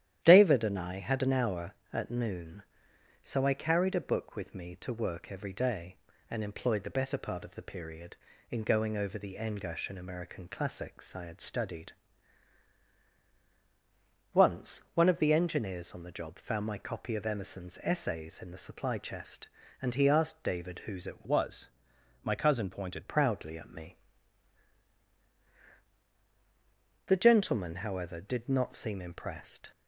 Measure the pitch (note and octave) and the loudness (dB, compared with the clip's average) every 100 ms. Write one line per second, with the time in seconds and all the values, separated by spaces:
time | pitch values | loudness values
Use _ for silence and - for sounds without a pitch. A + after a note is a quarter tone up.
0 | _ _ - F#3+ G3 C3 A2 G2 F2+ F#2+ | _ _ 12 12 12 6 4 0 -2 -4
1 | G2 C3 C3+ C3 A#2 F2 E2+ - _ B2+ | -2 0 2 2 2 0 -6 -12 _ -6
2 | - B2 A#2 F2+ E2 G2 - _ _ _ | -2 -2 -2 -2 -8 -14 -18 _ _ _
3 | _ _ - C#3 C3+ C#3 D#3 E3 F#3 F3+ | _ _ -4 0 2 0 2 2 2 0
4 | - G#2 - - F#2 F#2+ F2 F2 - A2+ | 0 -2 -2 -10 -8 -8 -10 -8 -8 -2
5 | G#2 E2+ - F#2+ G2+ F#2+ C3 G2 F2 - | -2 -2 -8 -8 -8 -2 0 0 -6 -16
6 | _ _ _ A#2 G#2 - B2+ G#2+ - C3 | _ _ _ -4 -4 -2 0 0 -2 -4
7 | C3+ B2+ - F2+ F2 - - F#2 D#2+ D#2+ | -4 -4 -4 -6 -8 -12 -10 -8 -8 -10
8 | F2 - - - _ A#2+ G#2+ A2 A2 G#2+ | -14 -18 -20 -20 _ -4 0 2 2 0
9 | G2+ G2+ G2+ F#2+ A2 G#2 F#2 E2 - F#2+ | -2 -4 -8 -4 -4 -2 -4 -6 -8 -8
10 | F2+ F2+ F2 - F2 - C#3+ - - - | -8 -8 -8 -10 -12 -4 -4 -4 -8 -10
11 | - F#2 F2 E2 - B2+ G#2+ E2 E2+ - | -12 -10 -10 -8 -6 -4 -4 -6 -10 -20
12 | _ _ _ _ _ _ _ _ _ _ | _ _ _ _ _ _ _ _ _ _
13 | _ _ _ _ _ _ _ _ _ _ | _ _ _ _ _ _ _ _ _ _
14 | _ _ _ F3+ D#3+ F2 - - - - | _ _ _ 6 6 4 -10 -12 -4 4
15 | F3 E3 D3+ D#3 F3 D3+ G2+ F2+ E2+ F2+ | 4 4 4 4 2 0 -2 -4 -8 -10
16 | F2 E2+ D#2+ - - A2 G#2+ G#2 - A#2 | -10 -8 -8 -10 -4 -2 -2 -4 -6 -8
17 | - G#2+ A2 G#2 F#2+ - F2+ - E3+ F3 | -4 -2 -2 -4 -6 -8 -10 -6 -2 0
18 | - E2 D#2+ - F2+ F2 - - C3+ A2+ | -2 -4 -8 -10 -10 -8 -10 -6 -4 -4
19 | - F#2 - - - - - - B2+ A#2 | -4 -8 -10 -14 -16 -20 -20 -4 -4 4
20 | C#3 D3+ D#3 - - F2+ F2 F2 - F#2+ | 6 6 2 -4 -4 -4 -6 -8 -8 -6
21 | F2+ F2 A2+ C#3 E2 - - _ _ _ | -8 -10 0 0 0 -6 -14 _ _ _
22 | _ _ A2 G#2+ D3+ B2 G2 - F#2 D#2+ | _ _ -2 2 2 2 -2 -4 -6 -8
23 | - - C3+ G#2 D#2 D#2+ - D#2+ D#2+ - | -2 2 2 0 -6 -10 -10 -12 -14 -16
24 | _ _ _ _ _ _ _ _ _ _ | _ _ _ _ _ _ _ _ _ _
25 | _ _ _ _ _ _ - - _ _ | _ _ _ _ _ _ -20 -20 _ _
26 | _ _ _ _ _ _ _ _ _ _ | _ _ _ _ _ _ _ _ _ _
27 | - F#3 A#3 A#3 - A#2 F2 F2 G#2 F#2 | 0 6 8 8 4 0 0 -4 -4 -2
28 | F2 E2+ F#2+ B2 - C3+ B2+ - A2+ G2 | -4 -8 -4 -4 0 0 0 -2 -4 -4
29 | F2 F2 G2 D#2+ - - - _ | -6 -8 -8 -8 -14 -16 -18 _